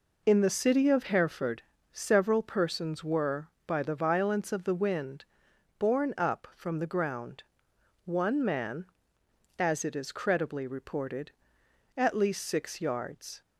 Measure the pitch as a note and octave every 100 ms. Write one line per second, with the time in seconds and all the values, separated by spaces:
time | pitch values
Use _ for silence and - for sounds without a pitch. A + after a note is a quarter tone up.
0 | _ _ - G#3 G3 - B3+ C4 C#4 C4+
1 | - G3 E3 - B2+ A#2 _ _ _ -
2 | - G#3 F#3+ A3 A3 G#3 E3 - E3 D#3
3 | D#3 D#3+ D3 C#3+ D#3 _ - D#3+ C#3+ D3
4 | D#3+ F3 G3 G#3 - G3+ F#3 F3+ G3+ F3
5 | C3+ C#3 - _ _ _ _ _ G#3 B3+
6 | C#4+ - D#3+ A2+ - - F3 D#3+ E3 F3+
7 | D#3 B2 A#2+ C3 _ _ _ _ _ _
8 | - F3 F#3 C#4+ A#3+ C#3 A2 C#3 F#3 _
9 | _ _ _ _ _ - F3 D#3 D#3 C#3+
10 | C3 - - F3 D#3 C#3+ C3 C3 - D3+
11 | C3+ C3 D3+ _ _ _ _ _ _ -
12 | B3+ G#3+ G3+ F#3+ - E3 - - D3+ B2
13 | A#2 - - - _